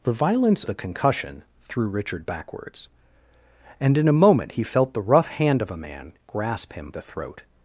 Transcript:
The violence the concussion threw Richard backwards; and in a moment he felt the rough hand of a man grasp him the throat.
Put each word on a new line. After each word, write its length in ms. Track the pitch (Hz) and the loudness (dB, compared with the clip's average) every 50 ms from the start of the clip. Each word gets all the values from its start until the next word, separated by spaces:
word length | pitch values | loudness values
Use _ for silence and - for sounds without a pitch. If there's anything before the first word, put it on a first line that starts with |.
| _ | _
The 100 | 127 117 | -2 0
violence 500 | 113 147 175 220 254 254 226 202 - - | 2 0 2 2 2 4 2 2 2 0
the 100 | - - | -4 -6
concussion 680 | - - 95 87 - - 139 135 - - 71 69 67 - _ _ _ | -6 -8 -8 -6 0 2 2 2 0 -6 -12 -14 -18 -20 _ _ _
threw 260 | _ - - 127 113 | _ -8 -2 -2 -2
Richard 380 | 104 98 104 101 - 95 82 80 | 0 -2 -4 -4 -4 -8 -8 -6
backwards; 640 | - 87 80 78 - - - - - - - - _ _ _ _ _ _ _ _ _ _ _ _ _ _ _ _ - - _ | -8 -8 -8 -10 -12 -14 -14 -14 -10 -10 -10 -10 _ _ _ _ _ _ _ _ _ _ _ _ _ _ _ _ -20 -8 _
and 180 | 135 135 139 | 2 2 4
in 120 | 151 151 156 | 4 4 4
a 140 | 147 156 185 | 6 8 8
moment 300 | 214 180 120 76 - - | 6 6 4 2 -4 -4
he 120 | - 113 | -6 -6
felt 280 | - - 127 131 131 - | 0 2 2 2 2 -2
the 140 | 113 98 | -6 2
rough 220 | 104 135 160 160 - | 4 4 4 4 2
hand 320 | - - 156 147 135 127 | -2 0 2 2 2 2
of 100 | 107 - | 0 -4
a 60 | 92 | -8
man 340 | 80 78 76 73 69 67 71 - _ _ | -10 -10 -12 -12 -14 -14 -16 -20 _ _
grasp 460 | - - 104 107 113 117 - - _ - | -10 -6 -4 -4 -2 -2 -4 -4 _ -8
him 180 | 87 73 67 | -14 -14 -12
the 100 | - 82 | -12 -14
throat. 420 | - - - - 73 65 - - - _ _ _ | -14 -10 -10 -10 -10 -10 -14 -18 -20 _ _ _